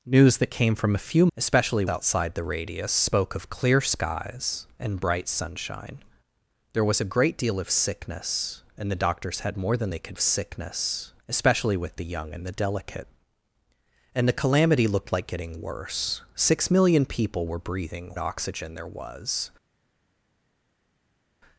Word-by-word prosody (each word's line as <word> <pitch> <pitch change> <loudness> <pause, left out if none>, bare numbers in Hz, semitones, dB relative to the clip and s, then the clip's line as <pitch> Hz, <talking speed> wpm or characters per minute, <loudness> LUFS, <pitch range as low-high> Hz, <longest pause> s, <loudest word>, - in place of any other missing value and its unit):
News 130 -1 +7
that 125 - -1
came 115 -2 +1
from 105 -1 -1
a 100 - -7
few 170 +2 +4
especially 120 -6 +3
outside 85 -1 +2
the 85 - -6
radius 85 0 -6
spoke - - +4
of - - -10
clear 130 +2 +2
skies 135 - -2
and 100 -3 -6
bright 90 -1 -2
sunshine. - - -2 0.7
There 110 -1 0
was 105 0 +3
a 100 -4 -4
great 130 +9 +1
deal 115 -6 -2
of 95 - -7
sickness, - - +2
and 100 -1 -7
the 100 - -3
doctors 90 0 -3
had 100 0 -6
more 105 +5 -2
than 110 -5 -5
they 80 -2 -7
could - - -15
sickness, - - +2 0.2
especially 100 - +3
with 90 -1 -8
the 90 - -9
young 80 -2 -9
and 90 0 -12
the 90 - -8
delicate. 100 0 -6 1.1
And 125 0 0
the - - +4
calamity 145 -2 +3
looked 100 -1 -4
like 90 -1 -3
getting 85 -2 -9
worse. - - -3
Six 160 +2 +5
million 175 -7 +5
people 105 -9 -4
were 85 0 -7
breathing 90 0 -9
oxygen 80 -2 -5
there 85 0 -11
was. - - -4
100 Hz, 155 wpm, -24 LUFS, 90-125 Hz, 1.1 s, News